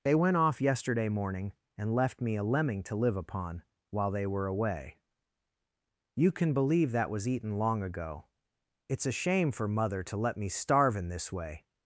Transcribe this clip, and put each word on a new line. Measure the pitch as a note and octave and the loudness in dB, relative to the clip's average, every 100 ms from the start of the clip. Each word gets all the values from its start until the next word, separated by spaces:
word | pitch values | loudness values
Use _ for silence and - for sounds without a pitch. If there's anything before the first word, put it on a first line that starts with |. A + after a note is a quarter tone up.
They | C#3 | 4
went | D#3 F3+ F3+ | 4 4 4
off | D#3+ - | 4 4
yesterday | C3+ C3 - A#2 A2 | 0 2 0 0 2
morning | G#2 G2 F#2+ G2 - _ - | 0 -2 -2 -6 -8 _ -6
and | G#2+ | 0
left | A#2 B2+ - | 2 0 0
me | A#2+ | -2
a | G#2+ | 0
lemming | G#2 C#3 D3+ G2 | 0 0 0 -2
to | - | -4
live | G#2+ A#2+ | 0 2
upon | G2 E2 G2 F2 E2 - _ _ | 0 -4 -6 -6 -10 -12 _ _
while | G#2 G2+ | -2 -2
they | G2+ | 0
were | G2 G2 G2 | -2 -2 -2
away. | F#2+ A2+ D#2+ C#2 - _ _ _ _ _ _ _ _ _ _ _ | 0 0 -2 -8 -18 _ _ _ _ _ _ _ _ _ _ _
You | - F3+ | 2 2
can | - E3 | 4 0
believe | C#3 C3+ E3+ D3 | 2 2 4 2
that | A#2 F2+ | 0 0
was | G#2 G#2+ | -2 -2
eaten | B2+ G#2+ G2+ | -4 -2 0
long | A2 A2 | 0 0
ago. | F#2+ F2 D#2+ D2+ - _ _ _ _ _ - | -4 -6 -8 -10 -14 _ _ _ _ _ -8
It's | C3+ | -4
a | C#3 | -4
shame | B2 F3+ F#3+ D#3+ | -2 0 2 2
for | - G#2+ | 0 -2
mother | G#2+ A2 F#2+ | 0 0 -2
to | F#2 G#2 | -4 -2
let | A#2 G#2+ | -2 -2
me | G2+ | -6
starve | - - C#3 C3+ | -6 2 4 4
in | G#2 F2 | 2 -4
this | F2 - | -6 -6
way!" | F#2 E2 D2+ _ _ | -6 -8 -10 _ _